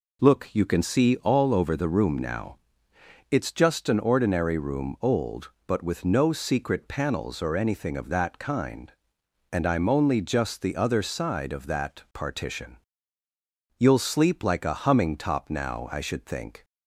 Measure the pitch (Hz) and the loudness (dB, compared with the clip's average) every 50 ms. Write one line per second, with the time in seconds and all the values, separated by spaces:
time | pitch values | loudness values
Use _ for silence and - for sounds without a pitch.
0 | _ _ _ _ 127 139 135 - - - - 107 95 - 95 85 87 - - 131 | _ _ _ _ 6 6 6 6 0 -4 0 0 2 2 2 0 0 0 2 4
1 | 123 120 127 - - - 127 139 139 135 120 92 87 76 80 71 87 80 82 104 | 4 4 2 2 0 2 2 2 2 2 2 2 2 0 0 -2 -2 0 2 2
2 | 107 85 73 64 64 60 60 57 50 - - _ _ _ _ _ _ _ _ _ | 2 2 0 -2 -4 -4 -6 -8 -10 -12 -18 _ _ _ _ _ _ _ _ _
3 | - - - - _ _ 139 131 - - - - 165 165 156 - _ - 117 104 | -20 -20 -20 -20 _ _ 0 0 0 -2 2 2 2 2 2 -2 _ 0 0 2
4 | - 113 123 131 123 104 92 87 85 82 82 80 71 69 69 67 67 67 - _ | 2 2 2 2 2 2 2 2 2 0 0 -2 -2 -4 -4 -4 -4 -6 -6 _
5 | - 127 127 85 65 57 55 62 - - _ _ _ - 92 - - 82 85 - | -2 0 0 0 -2 -6 -8 -12 -14 -18 _ _ _ -4 -4 -2 -2 -4 -6 -2
6 | - 90 95 127 151 165 156 - - - 135 123 - - 92 90 _ _ - - | 0 0 2 2 2 2 0 -4 -2 -2 -2 -2 0 -2 -4 -4 _ _ -6 -4
7 | 139 147 123 76 57 62 - - 87 78 80 92 110 113 101 - - 87 71 67 | -2 -2 -2 -4 -6 -8 -8 -4 -4 -2 -2 0 0 -2 -2 -2 -6 -6 -6 -6
8 | 64 67 82 90 87 87 - _ - - 147 123 76 62 55 64 - - _ _ | -6 -2 -2 -2 -2 -2 -4 _ -8 -6 -6 -6 -6 -8 -10 -14 -16 -18 _ _
9 | _ _ _ _ _ _ _ _ _ _ - 87 82 87 85 82 87 107 135 147 | _ _ _ _ _ _ _ _ _ _ -4 -2 0 0 0 2 2 2 2 2
10 | 147 143 131 110 87 - - 117 113 - - - - 95 - 87 104 123 120 110 | 2 2 2 0 0 0 0 0 0 0 -4 -4 -4 -4 -2 0 0 0 0 0
11 | 95 - - - 170 170 113 78 69 67 71 69 65 71 78 73 71 69 _ - | -2 -2 -6 -6 -4 -4 -4 -4 -6 -6 -8 -8 -6 -4 -4 -4 -4 -6 _ -16
12 | - _ _ - 73 69 - - 71 67 - - - 60 60 - _ _ _ _ | -20 _ _ -8 -8 -8 -6 -6 -8 -8 -8 -10 -12 -14 -20 -20 _ _ _ _
13 | _ _ _ _ _ _ _ _ _ _ _ _ _ _ _ _ 120 131 135 120 | _ _ _ _ _ _ _ _ _ _ _ _ _ _ _ _ 6 6 6 6
14 | - - - 151 156 175 175 _ - 101 87 85 - 80 76 - - 139 139 123 | 2 -2 0 2 2 2 2 _ -2 -2 -2 0 -2 -4 -6 -2 2 2 4 4
15 | 92 80 76 - - - 76 71 - - 78 71 69 65 58 58 60 - - 73 | 4 0 -2 -4 -4 -4 -4 -4 -4 -6 -6 -6 -4 -6 -6 -8 -10 -8 -8 -8
16 | 73 - - 73 _ - - 64 57 53 - - _ _ _ _ _ | -6 -6 -8 -8 _ -8 -8 -8 -8 -12 -16 -20 _ _ _ _ _